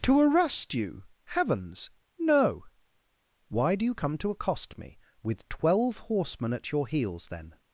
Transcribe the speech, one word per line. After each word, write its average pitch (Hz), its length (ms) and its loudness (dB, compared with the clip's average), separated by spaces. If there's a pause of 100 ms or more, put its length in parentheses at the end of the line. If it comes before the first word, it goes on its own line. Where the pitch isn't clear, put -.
"To 269 160 4
arrest 294 540 2
you? 104 300 -4 (320)
Heavens! 107 560 -2 (260)
no." 302 480 2 (840)
"Why 135 280 0
do 202 100 -2
you 240 80 0
come 151 240 -4
to 202 140 -4
accost - 480 -4
me - 200 -16 (240)
with - 280 -4
twelve 214 580 0
horsemen 156 460 0
at - 180 -6
your 147 160 0
heels, 104 380 -2
then?" 80 300 -12 (180)